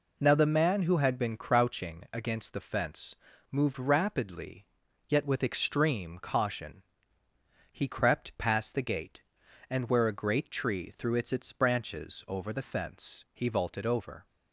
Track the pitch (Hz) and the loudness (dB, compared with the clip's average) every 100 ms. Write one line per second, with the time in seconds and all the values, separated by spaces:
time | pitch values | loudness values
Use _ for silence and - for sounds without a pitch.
0 | _ _ 143 147 151 156 170 202 175 170 | _ _ 4 6 4 4 2 2 2 2
1 | 139 127 117 110 - 120 120 - 85 82 | 2 2 -4 -4 4 4 4 0 -8 -10
2 | 92 120 113 113 - 98 - 104 80 - | -10 -6 -4 -4 -4 -8 -4 -4 -4 -8
3 | - - - - _ 139 147 131 131 147 | -12 -14 -20 -20 _ 0 0 0 2 4
4 | 190 - 101 85 85 87 _ _ _ _ | 4 -2 -4 -8 -10 -12 _ _ _ _
5 | _ 147 143 135 123 - - 143 156 117 | _ 0 2 0 0 0 -2 2 2 0
6 | 85 87 - 127 107 - 78 90 _ _ | -6 -12 -2 0 0 -4 -12 -14 _ _
7 | _ _ _ _ _ _ _ - 139 - | _ _ _ _ _ _ _ -6 -4 2
8 | 120 147 - - 117 110 - - 123 92 | 4 2 -4 -4 0 2 0 -4 -2 -4
9 | 80 - _ _ _ - - 131 117 123 | -6 -18 _ _ _ -20 -6 -4 2 2
10 | 113 101 104 113 - - 123 95 85 - | 2 2 0 0 -2 -4 -2 -2 -6 -4
11 | 120 120 - 127 - - 123 123 - 80 | 0 0 0 -2 -4 2 2 2 -2 -10
12 | 80 - - 95 98 113 - 101 82 - | -8 -10 -6 -6 -4 -6 -4 -6 -6 -8
13 | - - - - 120 107 90 - 110 120 | -10 -10 -14 -4 0 0 0 -2 0 -2
14 | - 82 _ _ _ | -4 -16 _ _ _